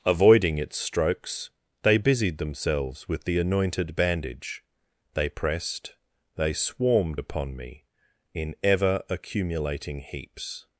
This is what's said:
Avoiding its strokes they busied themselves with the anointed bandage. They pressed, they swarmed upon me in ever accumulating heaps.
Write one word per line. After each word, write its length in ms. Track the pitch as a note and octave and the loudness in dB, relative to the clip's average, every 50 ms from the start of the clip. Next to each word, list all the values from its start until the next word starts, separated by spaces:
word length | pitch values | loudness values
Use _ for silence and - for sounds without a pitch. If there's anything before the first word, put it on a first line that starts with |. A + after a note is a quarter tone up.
| _ | _
Avoiding 540 | F#2 F2+ E2 F#2+ G#2+ A2+ A2 F#2 E2 D#2 | 0 2 8 8 10 10 8 6 2 0
its 200 | D2+ C#2+ - - | -2 -4 -6 -8
strokes 720 | - - - - F2 D#2 E2 F#2 - - - - - - - _ _ _ _ _ _ - | -10 -10 -4 -2 0 2 2 0 -2 -6 -12 -12 -12 -12 -14 _ _ _ _ _ _ 2
they 160 | G#2+ A2 A2 | 4 4 4
busied 400 | G#2+ C3+ C3+ A#2+ A2+ F#2 D#2 D2+ | 4 2 2 2 0 -2 -2 -2
themselves 680 | D#2+ D2+ C#2+ - - E2 D2+ C#2+ C#2 C2 C2+ - - | -6 -6 -6 -4 -2 0 0 0 -2 -4 -6 -12 -6
with 180 | - E2 D#2 _ | -6 -6 -4 _
the 120 | F2+ E2+ | -2 0
anointed 580 | F2 E2+ F2+ F#2+ G2 G2 F#2 - - F2+ D#2+ D#2+ | 0 2 2 2 2 0 0 0 -2 -4 -4 0
bandage. 680 | - F2 F2 F2 E2+ C#2+ B1 A#1+ C2 - - - - _ _ _ _ _ _ _ _ _ _ _ | 0 0 2 0 -2 -4 -8 -10 -10 -12 -12 -14 -14 _ _ _ _ _ _ _ _ _ _ _
They 160 | D2+ D2+ D2 | -2 -2 -2
pressed, 680 | _ - - D#2 D#2 E2+ - - - - - - - _ _ _ _ _ _ _ _ | _ -2 -2 -2 -2 -2 -4 -8 -10 -10 -12 -16 -20 _ _ _ _ _ _ _ _
they 160 | - D#2 D#2 D#2+ | -2 -2 0 0
swarmed 680 | - - - - - B2 B2 B2 G#2+ F2+ D#2+ D2 C#2 | -2 -4 -6 -4 -2 0 2 4 2 2 0 -4 -6
upon 380 | C#2+ - - E2 C#2+ C2+ C2 | -8 -6 -6 -6 -4 -4 -8
me 280 | B1+ B1+ B1 - - _ _ _ _ _ _ _ _ _ _ | -10 -12 -14 -14 -20 _ _ _ _ _ _ _ _ _ _
in 220 | _ E2 D#2 D#2 - _ | _ -6 -6 -6 -6 _
ever 400 | - G2 G2 F#2 G2 F#2+ F#2+ F#2+ - - | 2 2 4 4 4 2 2 0 -2 -6
accumulating 920 | F#2 - - - - G#2 F#2 E2+ E2 D#2+ D2+ D2 D2 C#2+ - D2+ C#2+ C#2+ | -8 -8 -8 -4 -4 -2 -2 0 -2 -2 -2 -2 -4 -6 -6 -8 -8 -8
heaps. 680 | C#2 - - C#2+ - _ _ - - - - - - _ _ | -8 -10 -12 -12 -12 _ _ -14 -12 -12 -14 -16 -18 _ _